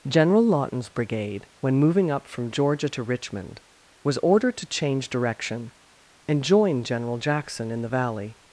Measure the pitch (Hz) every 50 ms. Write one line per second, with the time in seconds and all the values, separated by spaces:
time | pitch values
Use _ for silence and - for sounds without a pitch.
0 | _ 139 - 165 156 170 196 220 233 233 185 143 135 - - 127 120 - _ -
1 | 117 113 113 110 104 104 101 101 - - _ _ - 135 131 135 147 156 170 196
2 | 190 160 143 139 - - - - 120 117 113 - 143 143 147 147 - 143 - -
3 | 117 113 123 123 - - - 98 90 - - - _ _ _ _ _ _ _ _
4 | _ 143 135 - - 165 190 214 226 254 240 - - - - - 156 143 135 135
5 | 127 - - 123 123 117 113 - - - 110 117 117 120 _ _ _ _ _ _
6 | _ _ _ _ _ - 151 147 135 151 190 214 214 190 151 123 117 - 123 117
7 | 120 120 120 117 - 147 147 151 143 - - - 117 113 117 117 117 113 123 127
8 | 127 120 113 107 101 107 110 _ _ _